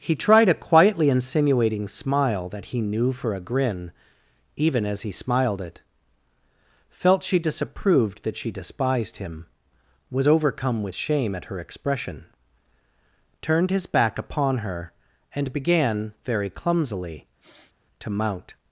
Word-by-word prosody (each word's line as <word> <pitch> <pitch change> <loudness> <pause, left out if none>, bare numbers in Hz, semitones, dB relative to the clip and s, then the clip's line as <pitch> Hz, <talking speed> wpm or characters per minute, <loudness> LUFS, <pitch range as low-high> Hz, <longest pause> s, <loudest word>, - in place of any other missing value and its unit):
He 160 - 0
tried 220 +5 +7
a 170 - +5
quietly 165 -3 +5
insinuating 125 -5 +2
smile 120 -5 -1
that 105 +1 -10
he 120 - -4
knew 110 +4 0
for 125 -5 -4
a 95 - -7
grin 105 -5 -2 0.7
even 145 -7 +1
as 105 -1 -4
he 105 - -5
smiled 125 -1 0
it; 85 -2 -12 1.1
felt 185 +1 +3
she 185 - +2
disapproved 155 - 0
that - - -4
she - - -5
despised 130 -4 -3
him, 85 -4 -10 0.6
was 135 +2 0
overcome 140 -6 +2
with 95 -3 -6
shame 130 -4 -1
at 90 - -8
her 95 - -8
expression, 90 - -5 1.2
turned 165 +4 +1
his 190 -1 0
back 110 - +2
upon 135 -3 -1
her, 90 -6 -7 0.4
and 140 -2 -3
began 135 -9 +1
(very 105 -5 -1
clumsily) 105 - -3 0.7
to - - -8
mount. 100 -3 -4
125 Hz, 135 wpm, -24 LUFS, 100-150 Hz, 1.2 s, tried